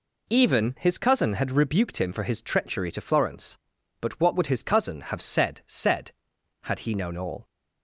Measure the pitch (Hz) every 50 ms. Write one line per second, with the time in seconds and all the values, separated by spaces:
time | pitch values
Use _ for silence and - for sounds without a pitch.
0 | _ _ _ _ _ _ 226 254 262 190 143 113 107 117 131 - - 180 175 -
1 | - 247 269 247 165 113 101 98 135 131 131 143 147 143 156 185 240 - - -
2 | 95 90 90 113 98 - 117 - _ - - 190 - - - 107 92 87 - 104
3 | - - 156 151 127 85 69 - - - - _ _ _ _ _ _ _ _ _
4 | - 117 - _ 165 175 185 180 165 - 135 - - - 113 113 - - 80 73
5 | - - - 87 - - - 165 131 87 - - _ - - - - 208 135 82
6 | - - _ _ _ _ _ _ _ _ _ _ - - 101 - - 117 110 98
7 | 92 87 85 87 92 87 73 - - _ _ _ _ _ _ _